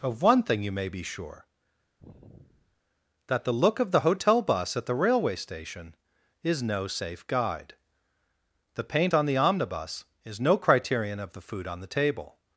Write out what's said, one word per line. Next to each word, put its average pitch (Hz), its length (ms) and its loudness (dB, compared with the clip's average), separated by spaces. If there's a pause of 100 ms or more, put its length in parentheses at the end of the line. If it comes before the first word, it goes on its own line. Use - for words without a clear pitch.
Of 127 220 -2
one 240 180 8
thing 110 220 0
you 101 80 -2
may 98 180 -2
be 90 140 -8
sure, 80 420 -10 (1800)
that 123 180 -2
the 127 80 0
look 160 260 2
of 208 140 -2
the 170 80 4
hotel 202 420 4
bus 95 360 0
at 117 80 -6
the 127 80 -2
railway 165 420 0
station 82 600 -12 (460)
is 160 200 -2
no 101 260 -2
safe 87 400 -8
guide. 107 460 -2 (1000)
The 117 80 -4
paint 175 300 0
on 151 140 4
the 139 100 0
omnibus 131 680 -2 (180)
is 107 160 -12
no 151 180 4
criterion 117 600 2
of 98 140 -8
the 92 80 -14
food 92 260 -8
on 90 140 -8
the 95 120 -12
table. 139 460 -2 (180)